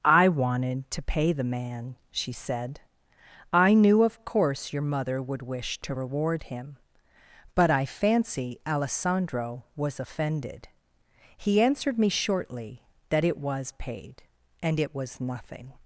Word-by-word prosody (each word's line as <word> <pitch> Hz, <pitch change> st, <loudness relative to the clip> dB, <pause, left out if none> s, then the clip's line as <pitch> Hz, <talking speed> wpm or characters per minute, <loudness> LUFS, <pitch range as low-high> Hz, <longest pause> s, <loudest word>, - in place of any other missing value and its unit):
"I 180 Hz, +2 st, +9 dB
wanted 130 Hz, -3 st, -1 dB
to -, -, -4 dB
pay 155 Hz, +4 st, +1 dB
the 140 Hz, -6 st, -2 dB
man," 125 Hz, 0 st, -5 dB
she 125 Hz, -, -3 dB
said; 120 Hz, +3 st, -6 dB, 0.7 s
"I 180 Hz, +4 st, +7 dB
knew 215 Hz, +1 st, +8 dB
of 225 Hz, 0 st, 0 dB
course 150 Hz, -, 0 dB
your 145 Hz, -1 st, -3 dB
mother 135 Hz, -2 st, -2 dB
would 135 Hz, 0 st, -6 dB
wish 125 Hz, -1 st, -6 dB
to 140 Hz, -, -6 dB
reward 145 Hz, +5 st, -2 dB
him. 130 Hz, +3 st, -11 dB, 0.8 s
But 175 Hz, -3 st, +6 dB
I 135 Hz, -2 st, +3 dB
fancy 205 Hz, -, 0 dB
Alessandro 145 Hz, -5 st, -2 dB
was 145 Hz, -3 st, -4 dB
offended. 150 Hz, 0 st, -5 dB, 0.7 s
He 205 Hz, +1 st, +3 dB
answered 270 Hz, +1 st, +2 dB
me 215 Hz, -2 st, +4 dB
shortly 125 Hz, -, -2 dB, 0.3 s
that 155 Hz, +1 st, +2 dB
it 170 Hz, -3 st, +1 dB
was 135 Hz, -1 st, -4 dB
paid, -, -, -11 dB, 0.4 s
and 160 Hz, -1 st, 0 dB
it 155 Hz, -1 st, -1 dB
was 130 Hz, -3 st, -7 dB
nothing." 125 Hz, 0 st, -9 dB
140 Hz, 140 wpm, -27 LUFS, 125-175 Hz, 0.8 s, I